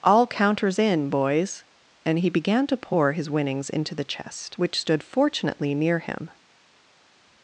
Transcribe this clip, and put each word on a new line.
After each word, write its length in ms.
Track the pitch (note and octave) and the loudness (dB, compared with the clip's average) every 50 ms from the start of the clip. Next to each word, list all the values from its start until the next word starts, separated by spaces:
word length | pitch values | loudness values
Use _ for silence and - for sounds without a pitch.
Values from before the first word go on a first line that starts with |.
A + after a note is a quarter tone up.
| - | 6
All 220 | F#3 G3+ A3+ B3 | 6 6 6 4
counters 540 | A#3+ - - G#3 G3+ G#3+ - - G3 F#3 - | 2 0 2 2 2 2 2 0 0 2 2
in, 320 | A3 A3 F#3 D#3 C#3+ C#3 | 2 2 2 2 0 0
boys!" 520 | C#3+ C#3 C3+ C3+ C#3+ D#3 F3+ G3+ - - - _ _ _ _ _ _ _ _ | 0 2 2 2 2 0 0 -2 -6 -16 -18 _ _ _ _ _ _ _ _
and 140 | D#3+ D#3+ | 0 0
he 140 | E3 F3+ F3 | 2 0 2
began 340 | - E3 D3+ G3 G#3 B3 C#4 | 0 0 0 2 2 2 2
to 120 | - C#4 | 0 -2
pour 340 | A3+ - - F3+ F3 D3 C#3 | -4 -2 -2 0 2 2 2
his 180 | C#3+ F3 C#3+ D#3 | 0 -2 -4 -2
winnings 400 | C#3+ D#3 C#3+ C#3 C3+ C#3 C#3 - | -2 -2 -2 -2 -2 -4 -6 -4
into 240 | - D#3 D3+ - D#3+ | -4 -4 -4 -4 -6
the 100 | D3+ C#3+ | -8 -6
chest, 540 | - - - - - - - - - - | -6 -8 -10 -10 -14 -14 -14 -16 -14 -4
which 220 | - F3+ F3+ - - | -4 -4 -2 -2 -4
stood 240 | - - D#3+ D3+ - | -2 0 -2 -2 -2
fortunately 720 | - - B3+ C#4+ D4 - - - D3+ - - D3+ C#3+ C#3+ | -4 0 0 0 0 0 -2 -4 -4 -2 -2 -2 -2 0
near 240 | C#3+ D#3 E3 E3+ E3 | 0 0 0 0 -2
him. 320 | - - - - - E3+ - _ _ _ _ _ _ _ _ _ _ _ _ _ _ _ _ _ _ _ _ _ | -4 -6 -8 -8 -10 -14 -14 _ _ _ _ _ _ _ _ _ _ _ _ _ _ _ _ _ _ _ _ _